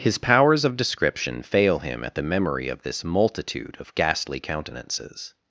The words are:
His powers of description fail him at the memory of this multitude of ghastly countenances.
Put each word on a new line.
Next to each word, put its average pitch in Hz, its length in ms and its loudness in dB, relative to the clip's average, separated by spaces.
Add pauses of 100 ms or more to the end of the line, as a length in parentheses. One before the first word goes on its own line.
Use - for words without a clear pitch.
His 110 160 2
powers 143 480 6
of 127 100 0
description 71 680 -2
fail 98 340 4
him 64 260 -6
at - 120 -8
the 73 80 -2
memory 76 460 -2
of 64 120 -8
this - 220 -8
multitude - 760 -2
of - 140 -18
ghastly 78 460 0
countenances. - 960 -10 (160)